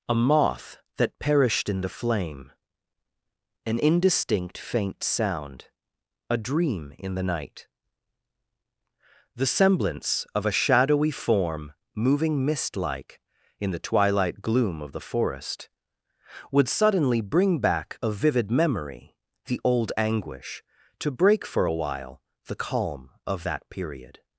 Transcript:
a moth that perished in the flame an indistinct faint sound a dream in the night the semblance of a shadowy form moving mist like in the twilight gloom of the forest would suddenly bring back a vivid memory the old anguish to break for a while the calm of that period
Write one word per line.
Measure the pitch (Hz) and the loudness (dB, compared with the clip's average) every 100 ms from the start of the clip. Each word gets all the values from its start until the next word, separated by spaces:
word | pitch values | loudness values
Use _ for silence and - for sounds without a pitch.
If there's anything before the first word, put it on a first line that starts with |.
| - | 0
a | |
moth | 117 123 151 131 123 - - _ - | 2 4 6 4 0 -12 -20 _ -2
that | 120 _ | -2 _
perished | 147 147 127 - - | 2 4 4 2 -2
in | 95 | -2
the | 92 | -4
flame | - 117 110 85 71 67 _ _ _ _ _ _ _ _ _ _ _ 113 | -2 -2 0 -2 -8 -16 _ _ _ _ _ _ _ _ _ _ _ -4
an | 117 | 2
indistinct | 151 170 185 - - 101 90 - | 2 4 2 0 0 -2 -2 -10
faint | - 113 98 - | -4 -2 -2 -4
sound | - - 107 82 71 65 - _ _ _ _ _ _ | -6 -2 -2 -2 -6 -14 -20 _ _ _ _ _ _
a | 120 | -4
dream | 110 151 170 95 73 - | 0 0 0 -2 -6 -10
in | 95 | -6
the | 92 | -2
night | 92 82 71 - - _ _ _ _ _ _ _ _ _ _ _ _ _ _ _ _ | -2 -2 -6 -14 -20 _ _ _ _ _ _ _ _ _ _ _ _ _ _ _ _
the | 113 | -4
semblance | 131 - 196 180 98 71 - - - | -2 4 4 4 2 -2 -6 -6 -4
of | 104 104 | -2 0
a | |
shadowy | - - 123 135 147 151 | 0 2 4 4 2 0
form | 139 - 104 87 78 76 - _ | -2 2 2 2 -4 -8 -16 _
moving | 107 123 143 160 147 | -2 0 2 2 0
mist | 135 156 - 101 | 0 -2 -4 -4
like | 85 67 - - _ _ _ _ | -4 -4 -10 -20 _ _ _ _
in | 98 | -4
the | 85 | -4
twilight | - 110 101 101 92 73 | 0 2 4 2 0 -2
gloom | 113 120 110 80 | 0 2 2 -2
of | 73 | -8
the | 78 - | -10 -6
forest | 117 101 67 - - - _ _ _ _ _ _ - - | -2 -2 -2 -10 -14 -16 _ _ _ _ _ _ -20 0
would | 139 131 | 2 2
suddenly | - 214 196 135 117 | 2 2 4 2 2
bring | 101 156 196 165 | 2 2 2 2
back | 104 82 - - | 2 0 -4 -6
a | 113 | -4
vivid | 101 151 123 101 | 2 2 2 0
memory | 127 165 98 73 62 67 _ _ _ - | 2 2 0 -4 -10 -18 _ _ _ -6
the | 123 | -2
old | 127 123 110 - | 2 0 0 -2
anguish | 110 110 80 65 - - _ _ _ _ | 0 -2 -4 -12 -12 -14 _ _ _ _
to | 147 | -6
break | 127 190 214 | 2 2 2
for | - 110 | 0 0
a | 90 | 0
while | 82 73 69 65 65 _ _ | 0 -2 -4 -8 -14 _ _
the | - | -10
calm | 104 - 127 92 71 64 _ | -8 -4 -2 -2 -6 -14 _
of | - 95 | -6 -4
that | 82 76 _ | -4 -6 _
period | - 85 69 62 - _ | -8 -8 -8 -14 -20 _